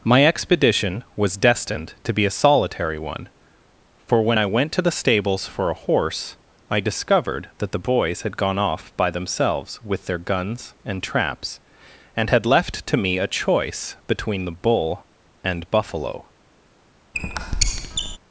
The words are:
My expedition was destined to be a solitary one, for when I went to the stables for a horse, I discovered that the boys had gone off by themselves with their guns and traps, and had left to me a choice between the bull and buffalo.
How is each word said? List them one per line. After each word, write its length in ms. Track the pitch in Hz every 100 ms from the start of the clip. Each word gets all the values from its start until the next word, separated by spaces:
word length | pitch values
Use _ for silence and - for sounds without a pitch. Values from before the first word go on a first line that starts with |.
My 220 | 107 127
expedition 760 | 147 - - 170 131 - 98 98 -
was 220 | - 101 101
destined 560 | 123 120 - 78 80 -
to 80 | -
be 120 | 107
a 60 | 101
solitary 680 | - 147 143 92 - 82 78
one, 320 | 76 - - _ _ _ _ _ _ _
for 240 | - 117
when 160 | 110 113
I 100 | 101
went 240 | 110 156
to 100 | -
the 100 | 175
stables 560 | - 143 107 98 95 -
for 220 | - 90
a 100 | 80
horse, 560 | - 156 80 - - - _ _ _
I 80 | 104
discovered 720 | 104 - - 196 117 67 87 _
that 140 | 101
the 80 | 92
boys 420 | 123 127 82 87
had 140 | - -
gone 240 | 98 98
off 320 | 101 80 - -
by 140 | 90
themselves 680 | 87 90 - 127 73 - -
with 240 | 104 98 -
their 120 | 90
guns 560 | 90 95 92 123 - _
and 180 | - 95
traps, 560 | - 131 80 64 - - _ _ - - - -
and 140 | 113
had 160 | 120 113
left 400 | 135 - - -
to 100 | 131
me 220 | 95 90
a 80 | 98
choice 680 | - - 156 73 - - - -
between 380 | 113 - 98
the 80 | 90
bull 520 | 85 117 110 80 85 - _ _ _
and 260 | 95 87 78
buffalo. 560 | 107 - 80 65 - - _ _ _ _ _ _ _ _ - - - - - - - - - 339 - _